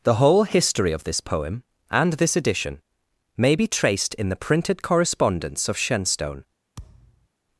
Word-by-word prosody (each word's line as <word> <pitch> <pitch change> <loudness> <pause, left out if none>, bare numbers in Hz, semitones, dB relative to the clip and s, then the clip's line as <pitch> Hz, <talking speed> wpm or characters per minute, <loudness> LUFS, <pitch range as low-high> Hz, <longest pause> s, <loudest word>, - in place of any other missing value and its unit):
The 120 - +3
whole 140 - +6
history 175 - +2
of 80 - -7
this - - -2
poem, 115 +6 -6 0.3
and 165 +3 +2
this 165 0 +1
edition, 70 0 -2 0.6
may 130 +7 +3
be 225 - +1
traced 100 - 0
in 105 -3 -4
the 95 - -3
printed 170 - -1
correspondence 100 - 0
of - - -4
Shenstone. 75 -7 -2
120 Hz, 140 wpm, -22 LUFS, -, 0.6 s, whole